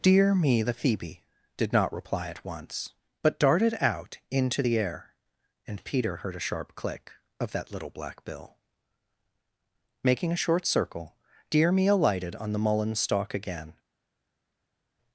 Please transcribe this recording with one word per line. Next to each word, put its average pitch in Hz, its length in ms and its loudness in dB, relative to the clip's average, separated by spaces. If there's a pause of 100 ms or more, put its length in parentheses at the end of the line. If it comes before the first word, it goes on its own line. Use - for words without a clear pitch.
Dear 196 320 6
Me 139 300 4
the 117 100 0
Phoebe 92 520 -2 (340)
did 107 160 0
not 101 180 4
reply 85 380 -4
at - 160 -12
once, 80 480 -10 (280)
but - 160 2
darted 185 440 2
out 90 380 -2 (120)
into 131 320 0
the 120 160 2
air, 87 380 -4 (500)
and 104 180 -10
Peter 110 340 -2
heard 92 180 -6
a 87 40 -10
sharp - 360 -6
click - 380 -8 (260)
of 117 140 -4
that - 180 -4
little 87 180 -8
black 73 340 -10
bill. 76 340 -12 (1500)
Making 131 280 2
a 175 40 0
short 175 320 0
circle, 82 480 -2 (340)
Dear 156 220 4
Me 190 160 2
alighted 104 480 2
on 107 180 -4
the 107 60 -2
mullein 107 340 0
stalk 101 400 -2
again. 85 400 -8 (1400)